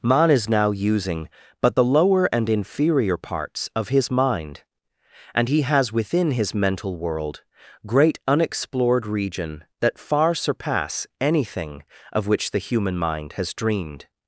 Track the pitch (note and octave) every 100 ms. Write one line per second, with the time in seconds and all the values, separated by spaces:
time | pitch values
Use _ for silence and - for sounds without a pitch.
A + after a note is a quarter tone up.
0 | A#2 C3+ E3 C3+ G#2+ A2 G#2+ G2+ G2+ G#2+
1 | F#2 D#2+ D#2 - - _ B2 B2 B2 C#3+
2 | F#3 F#3+ F#3 A#2+ A2 G#2+ G2 - D#3 D3+
3 | G#2 E2+ - E2 D2 - - - G#2 C3+
4 | - B2+ C3 G2 D2+ C#2+ _ _ _ _
5 | _ - - - A#2+ D3+ C3 C#3+ C3 A2
6 | G#2+ F3 E3+ A#2+ G#2 G#2+ G2 F#2+ G2+ F2
7 | E2 D#2 D2+ D2+ _ _ - - G#2 B2
8 | D#3+ - - D3 E3 - - C3 A#2+ B2
9 | A2 G#2 G2 F2+ E2 D2+ - _ A#2 -
10 | - D3 E3 E3+ - C3 D#3 A2+ D2+ -
11 | - _ C#3 D#3+ A#2+ G2+ D#2 C#2+ - -
12 | - G#2+ G2+ G#2+ - G2+ - A#2 G2 F2+
13 | E2 D#2 D2+ - F2+ - A2 G#2 D#2+ C#2+
14 | - _